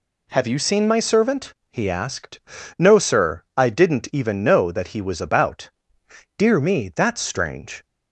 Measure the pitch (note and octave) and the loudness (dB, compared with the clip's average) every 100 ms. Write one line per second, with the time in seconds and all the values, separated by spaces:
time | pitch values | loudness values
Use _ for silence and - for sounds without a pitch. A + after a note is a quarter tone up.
0 | _ _ _ C3+ A2 C#3 - G3+ G#3+ A3+ | _ _ _ -2 0 -4 0 0 2 0
1 | - A3 A3+ C4+ - _ _ - G2 F2+ | 2 2 2 -2 -8 _ _ -6 -4 -2
2 | B2 - - - _ - - - F3 G#3+ | -6 -10 -16 -20 _ -20 -18 2 6 6
3 | - A#2 E2 D#2+ _ - B2+ G#2+ F3 C3 | 4 2 2 -4 _ 0 0 4 2 2
4 | - D3 A2+ G2+ A2 F3+ F2 F2 F2+ G#2+ | -2 -4 -2 -2 2 2 2 -4 -6 -6
5 | F#2+ E2+ F2 B2+ C#3 - - _ _ _ | -6 -6 0 2 2 -4 -20 _ _ _
6 | _ - _ - G#3+ F#3+ D3 F#3 F#2+ - | _ -20 _ 0 2 2 2 -2 -4 -2
7 | G#3+ A#3 - - E2 C2+ C2+ - _ _ | -2 -2 -8 -4 -4 -6 -14 -18 _ _
8 | _ | _